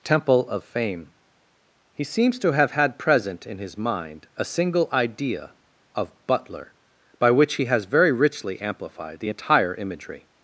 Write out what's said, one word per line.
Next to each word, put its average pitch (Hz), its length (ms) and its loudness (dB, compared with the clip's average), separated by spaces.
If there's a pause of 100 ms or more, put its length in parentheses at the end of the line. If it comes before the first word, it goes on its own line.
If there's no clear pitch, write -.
Temple 139 460 4
of 101 140 -4
Fame. 95 480 -6 (800)
he 147 100 -6
seems 240 360 0
to 165 140 2
have 139 180 4
had 143 260 0
present 104 480 0
in 104 140 -10
his 95 180 -10
mind 87 480 -6 (100)
a - 80 -4
single 175 480 0
idea 120 600 -4 (420)
of 98 180 -4 (140)
Butler, - 480 -4 (460)
by 120 100 6
which 147 260 4
he 139 100 -2
has 117 200 0
very 143 260 4
richly 117 480 -2
amplified 85 640 -10
the 107 120 -4
entire 107 460 0
imagery. 90 540 -10 (160)